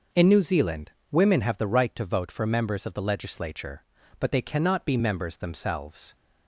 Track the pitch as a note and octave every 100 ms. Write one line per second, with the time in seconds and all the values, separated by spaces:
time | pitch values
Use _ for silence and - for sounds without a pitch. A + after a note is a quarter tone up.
0 | _ - F3 G#3 E3 F3+ F#2+ D#2+ D2+ _
1 | _ D3 G3+ E3 G#2+ A2+ G#2 A#2+ B2+ -
2 | F#2+ G2 F2+ - A2 A#2 A2 G2+ G#2 F#2+
3 | G2+ G2+ G#2 - E2 - C#2+ C#2 _ _
4 | _ - C3 C3 - D3 E3+ F#3 - B2+
5 | A2 F#2+ E2+ - F2+ - G2+ E2 D2 -
6 | - _ _ _